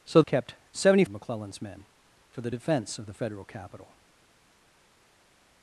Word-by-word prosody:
So 165 - +8
kept 140 -5 -2 0.2
seventy 195 -1 +7
of 170 - -2
McClellan's 105 -2 -10
men - - -13 0.5
for - - -11
the 120 - -6
defense 125 -1 -2
of 110 - -12
the 105 - -13
Federal 105 -2 -7
capital. - - -17
120 Hz, 140 wpm, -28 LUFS, 105-150 Hz, 0.5 s, So